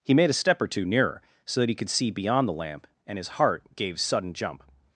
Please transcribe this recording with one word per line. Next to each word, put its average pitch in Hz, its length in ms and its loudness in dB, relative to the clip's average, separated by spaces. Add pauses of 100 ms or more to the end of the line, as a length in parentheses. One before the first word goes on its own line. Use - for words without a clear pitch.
He 135 100 4
made 160 160 6
a 139 40 2
step - 280 2
or 104 60 0
two 95 180 -4
nearer, 98 360 0 (240)
so - 140 -2
that 120 100 2
he 113 60 -2
could 110 140 -6
see 120 220 -2
beyond 110 360 0
the 90 60 -2
lamp, 76 340 -8 (180)
and 101 120 -8
his 90 120 -8
heart 113 340 0 (120)
gave 90 240 -4
sudden 92 340 -2
jump. 80 300 -8 (320)